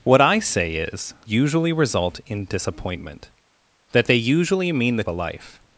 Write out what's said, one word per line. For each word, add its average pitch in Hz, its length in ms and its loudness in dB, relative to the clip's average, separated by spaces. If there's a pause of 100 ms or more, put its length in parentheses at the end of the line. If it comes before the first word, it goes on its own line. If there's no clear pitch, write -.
What 127 180 6
I 175 180 4
say 87 340 -4
is - 400 -8 (140)
usually 147 440 0
result 104 540 -2
in 104 220 -8
disappointment, 87 800 -8 (640)
that 120 160 4
they 120 240 4
usually 175 420 0
mean 120 240 0
the 107 100 -2
a 87 60 -4
life. - 480 -8 (160)